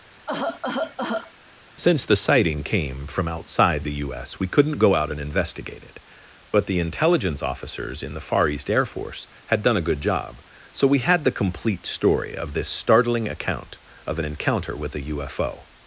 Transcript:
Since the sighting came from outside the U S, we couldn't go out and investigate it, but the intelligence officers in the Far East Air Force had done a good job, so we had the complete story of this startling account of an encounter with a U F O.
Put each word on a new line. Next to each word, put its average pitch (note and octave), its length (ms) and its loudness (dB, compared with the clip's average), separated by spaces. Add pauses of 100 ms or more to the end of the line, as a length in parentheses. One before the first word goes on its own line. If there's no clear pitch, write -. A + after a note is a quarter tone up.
(1800)
Since E3+ 280 4
the - 100 6
sighting E2 480 4
came C#2+ 420 -2
from F2 220 -2
outside E2 560 2
the D2 80 -2
U C#2+ 200 -4
S, B1+ 240 -6
we F#2+ 120 -2
couldn't D3 340 4
go G2 120 6
out D2+ 180 0
and D2 80 -6
investigate - 640 -4
it, - 160 -20 (500)
but G#2 160 2
the F2+ 140 0
intelligence F#2+ 600 0
officers B1+ 600 -6
in D2 120 -8
the - 120 -10
Far F#2+ 220 2
East D2 200 -4
Air B2 160 2
Force - 440 -10 (160)
had A2 180 -2
done A#2 140 4
a E2 100 0
good D#2 140 0
job, E2 400 -2 (320)
so C#3 160 4
we C#3 100 4
had E3 240 2
the C3+ 80 4
complete G2 560 -2
story C2 480 2
of D2 160 -6
this D2+ 160 -2
startling A#2 640 2
account - 500 -6 (260)
of D#2 140 -4
an E2 60 -2
encounter D2+ 520 -4
with C#2+ 200 -6
a D2 60 -4
U C#2+ 200 -4
F - 180 -8
O. A#1+ 280 -4 (180)